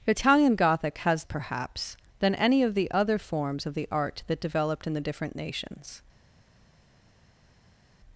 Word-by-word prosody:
Italian 270 Hz, +3 st, +6 dB
Gothic 160 Hz, -5 st, +2 dB
has 165 Hz, -2 st, 0 dB
perhaps, -, -, -7 dB, 0.2 s
than 195 Hz, 0 st, +3 dB
any 250 Hz, +5 st, +4 dB
of 220 Hz, -3 st, 0 dB
the 190 Hz, -3 st, 0 dB
other 210 Hz, +4 st, +2 dB
forms 145 Hz, -6 st, -4 dB
of 150 Hz, -, -6 dB
the 155 Hz, -2 st, -4 dB
art 150 Hz, -2 st, -3 dB
that 160 Hz, -2 st, -3 dB
developed 155 Hz, -1 st, -2 dB
in -, -, -3 dB
the 150 Hz, -, -3 dB
different 150 Hz, 0 st, -6 dB
nations. -, -, -9 dB
165 Hz, 140 wpm, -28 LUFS, 155-215 Hz, 0.2 s, Italian